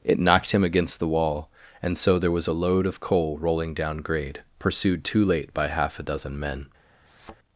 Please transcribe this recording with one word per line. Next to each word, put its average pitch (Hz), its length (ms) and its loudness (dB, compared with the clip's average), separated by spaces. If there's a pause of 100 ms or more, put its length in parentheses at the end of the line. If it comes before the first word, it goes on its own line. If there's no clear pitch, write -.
It - 160 2
knocked 90 320 4
him 98 120 4
against 87 360 0
the 85 80 0
wall 80 420 0 (340)
and 87 140 -2
so 92 220 4
there 87 120 2
was 85 140 0
a 85 80 -2
load 90 320 0
of 92 140 -4
coal 78 420 0
rolling 82 320 -2
down 78 240 -4
grade, 76 460 -6 (160)
pursued 87 440 0
too 107 220 2
late 82 260 0
by 76 160 -2
half 76 300 -2
a - 60 -10
dozen 69 360 -6
men. 71 280 -6 (880)